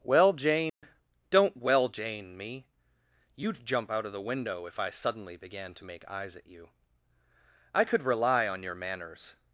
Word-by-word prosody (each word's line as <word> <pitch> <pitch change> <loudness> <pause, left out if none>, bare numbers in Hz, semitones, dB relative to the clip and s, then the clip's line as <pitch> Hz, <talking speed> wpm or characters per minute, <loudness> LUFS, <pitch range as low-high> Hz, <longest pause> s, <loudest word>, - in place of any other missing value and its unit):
"Well 190 +3 +7
Jane" 155 +2 0 0.4
"Don't 195 -7 +6
'well 130 0 +4
Jane' 105 -4 -8
me! 125 +6 -10 0.7
You'd 215 - -5
jump 120 -3 -1
out 110 0 -1
of 105 - -9
the 100 - -7
window 120 -6 -5
if - - -12
I - - -2
suddenly 95 -6 -4
began 95 +1 -12
to 95 - -17
make 85 -2 -15
eyes 100 -2 -8
at - - -22
you. 85 -2 -21 1.0
I - - +6
could - - 0
rely 125 0 +3
on 95 0 -6
your 90 -1 -6
manners. 90 -2 -8
110 Hz, 170 wpm, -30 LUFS, 95-130 Hz, 1.0 s, Well